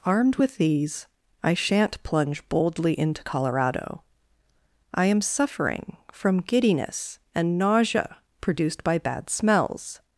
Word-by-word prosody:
Armed 235 Hz, +8 st, +3 dB
with 265 Hz, -1 st, +1 dB
these, 150 Hz, -2 st, 0 dB, 0.4 s
I 165 Hz, -, +3 dB
shan't 205 Hz, +4 st, +1 dB
plunge 150 Hz, -2 st, -2 dB
boldly 165 Hz, -1 st, +1 dB
into 155 Hz, 0 st, -1 dB
Colorado. 130 Hz, -1 st, -2 dB, 0.9 s
I 180 Hz, -, +2 dB
am 205 Hz, +2 st, +4 dB
suffering 285 Hz, +7 st, -1 dB
from 190 Hz, -3 st, +1 dB
giddiness 215 Hz, -, 0 dB, 0.2 s
and 170 Hz, +1 st, +1 dB
nausea 220 Hz, +3 st, +2 dB, 0.2 s
produced 160 Hz, -4 st, -2 dB
by 165 Hz, 0 st, +2 dB
bad 165 Hz, -, -5 dB
smells. 215 Hz, -1 st, +1 dB
175 Hz, 120 wpm, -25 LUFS, 155-215 Hz, 0.9 s, am